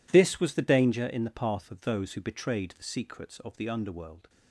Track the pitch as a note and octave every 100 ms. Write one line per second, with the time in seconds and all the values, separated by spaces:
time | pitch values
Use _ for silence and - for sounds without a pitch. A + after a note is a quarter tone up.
0 | _ F3 F#3 - E3+ - C#3 C3+ B2+ A2+
1 | A#2+ A#2+ A2+ - A#2 G2+ - G#2+ - G#2+
2 | F#2+ - F#2+ - - A2+ F#2 - - C3
3 | - - - - A#2 - A2 A2+ G#2 E2+
4 | D#2+ D#2+ _ _ _